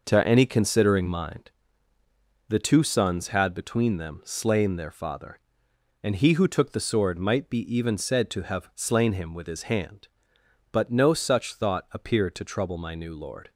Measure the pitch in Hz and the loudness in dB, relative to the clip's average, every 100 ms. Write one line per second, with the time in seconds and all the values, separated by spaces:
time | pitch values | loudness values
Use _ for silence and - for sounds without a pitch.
0 | - 104 - 120 131 120 101 117 104 98 | 4 2 6 4 4 2 2 4 4 2
1 | 90 87 78 - - _ _ _ _ _ | 0 -4 -8 -12 -20 _ _ _ _ _
2 | _ _ _ _ _ 110 - 147 151 - | _ _ _ _ _ -2 4 4 4 2
3 | 95 87 - 98 95 92 - 117 117 90 | 2 0 -2 0 0 -2 -6 -2 0 -2
4 | 80 76 - - 113 107 101 87 78 - | -6 -12 -12 -4 0 2 2 -2 -8 -8
5 | 82 69 - - _ _ _ _ _ _ | -8 -8 -14 -18 _ _ _ _ _ _
6 | 107 95 151 165 185 - 143 113 - 113 | -4 4 4 6 4 2 0 -2 -2 0
7 | 98 87 98 131 139 120 104 120 120 101 | 0 0 0 0 -2 -6 -2 -2 0 -2
8 | - 127 107 101 - 92 - - - 113 | -2 -2 -2 -6 -6 -8 -8 -10 0 2
9 | 117 95 82 85 82 82 - 113 82 107 | 2 0 -8 -10 -10 -10 -4 -4 -4 -16
10 | _ _ _ _ _ _ _ 113 107 120 | _ _ _ _ _ _ _ -2 0 4
11 | 143 160 - 123 - - 107 90 - - | 4 2 0 0 -2 -4 -2 -2 -6 -14
12 | - 113 92 - - - 92 85 85 82 | -2 0 0 -4 -10 -6 -6 -6 -8 -8
13 | 82 80 73 50 - | -10 -10 -12 -14 -18